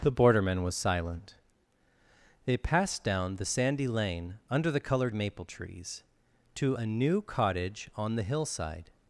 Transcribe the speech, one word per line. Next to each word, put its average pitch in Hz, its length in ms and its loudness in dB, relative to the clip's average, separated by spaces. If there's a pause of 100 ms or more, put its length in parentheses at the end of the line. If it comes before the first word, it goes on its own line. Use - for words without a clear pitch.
The 143 80 6
borderman 104 520 6
was 90 100 -2
silent. 85 640 -2 (1120)
They 123 100 2
passed - 460 0
down 95 320 0
the 95 100 -4
sandy 135 420 0
lane 95 480 -2 (140)
under 160 220 0
the 143 80 0
colored 127 360 0
maple 104 320 -2
trees, - 600 -14 (500)
to 135 220 0
a 113 120 -4
new 135 360 2
cottage 95 760 -2
on 110 200 -2
the 113 80 -2
hillside. 90 680 -6 (180)